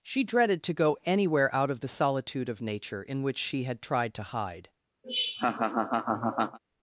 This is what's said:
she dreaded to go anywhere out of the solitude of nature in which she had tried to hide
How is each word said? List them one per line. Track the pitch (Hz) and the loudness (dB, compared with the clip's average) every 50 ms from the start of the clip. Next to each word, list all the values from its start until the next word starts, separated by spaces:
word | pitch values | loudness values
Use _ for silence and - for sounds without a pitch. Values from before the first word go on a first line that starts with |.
| _ | _
she | - - 269 254 | -2 0 0 0
dreaded | 190 220 240 233 214 190 165 - | 2 4 4 6 6 4 0 0
to | - 156 | -4 2
go | - 160 151 143 - _ | 4 4 4 4 2 _
anywhere | 170 185 202 202 170 156 143 139 131 - | 0 2 4 4 4 4 4 4 4 4
out | 135 139 135 | 2 2 2
of | 139 117 | 0 -4
the | 139 131 | -6 -8
solitude | - - 151 139 135 135 127 - - 135 123 123 | 0 2 2 2 2 0 -4 -4 -4 -4 -4 -4
of | 113 101 | -4 -4
nature | 117 110 107 104 - - 110 98 | -4 -4 -4 -4 -6 -8 -8 -8
in | 98 - 135 135 | -8 -6 -4 -2
which | 135 139 127 - | -2 -2 -2 -2
she | - - - 135 123 | -4 -4 -2 -4 -2
had | 131 123 117 | -4 -6 -6
tried | - - - 123 120 113 _ | -4 -2 0 0 0 0 _
to | - | -8
hide | 104 - - 117 104 92 85 90 90 _ _ _ _ _ _ _ _ - - - - - - - - 120 113 117 113 107 - 117 107 - 123 113 - 120 107 107 117 113 107 120 113 104 - - _ _ _ _ | -10 -6 -4 -4 -4 -4 -6 -12 -16 _ _ _ _ _ _ _ _ -6 -4 -2 -2 -2 -4 -2 -2 -2 0 0 -2 0 0 -2 0 0 0 -2 0 -2 -2 0 -2 -2 0 0 -2 -2 -4 -16 _ _ _ _